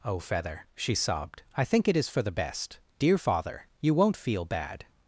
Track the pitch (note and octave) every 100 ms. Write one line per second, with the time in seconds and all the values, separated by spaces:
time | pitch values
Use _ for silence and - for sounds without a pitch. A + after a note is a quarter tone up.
0 | B2 F#2 - F2+ D#2+ D2+ - - - G#2+
1 | - D#2+ D2 - - - C3 A3+ G#3+ E3
2 | C3 C#3 G#2 F2 D#2 - - - _ _
3 | D3 F#3+ - F2 - - - _ D3+ D#3
4 | G#3+ - - G2+ E2+ E2+ D2 F#2+ - _